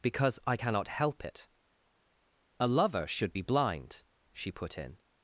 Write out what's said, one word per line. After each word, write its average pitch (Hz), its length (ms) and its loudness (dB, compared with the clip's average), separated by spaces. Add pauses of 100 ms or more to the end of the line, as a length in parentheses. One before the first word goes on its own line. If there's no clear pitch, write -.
"Because 127 460 2
I 127 100 2
cannot 113 320 0
help - 400 -2
it" - 220 -10 (1120)
"A 123 80 2
lover 123 400 2
should - 260 -2
be 95 100 -4
blind," 101 600 0 (300)
she - 180 -6
put - 260 -8
in. 71 220 -10 (240)